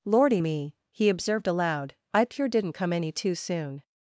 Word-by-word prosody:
"Lordy 225 -1 +5
me!" 150 -3 -3 0.2
he 210 -1 +3
observed 205 +2 0
aloud, 165 -6 -1 0.2
"I 215 +3 +6
pure 275 +2 -3
didn't 215 -8 0
come 175 +2 -2
any 165 -2 -1
too 180 +3 -1
soon!" 155 -5 -5
180 Hz, 180 wpm, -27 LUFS, 155-215 Hz, 0.2 s, I